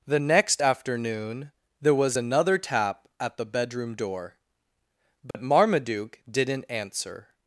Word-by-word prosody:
The 150 +1 +2
next 155 +3 +4
afternoon 125 -1 -2 0.3
there 150 0 +5
was 135 -2 +2
another 140 +10 +2
tap 105 - -2
at - - -5
the - - -6
bedroom 120 0 -4
door. 95 -3 -7 0.9
But - - -13
Marmaduke 130 - +2
didn't 135 +2 -1
answer. 105 -5 -6
125 Hz, 120 wpm, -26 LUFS, 115-145 Hz, 0.9 s, there